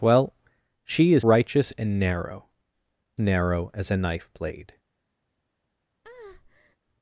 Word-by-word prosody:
Well, 125 +4 +5 0.5
she 170 +2 +4
is 140 - +5
righteous; 120 +4 +3
and 105 -3 -3
narrow, 90 -3 -4 0.7
Narrow 90 -4 0
as 100 -1 -7
a 100 - +1
knife 85 -2 -5
blade. - - -11
100 Hz, 95 wpm, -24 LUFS, 90-115 Hz, 0.7 s, Well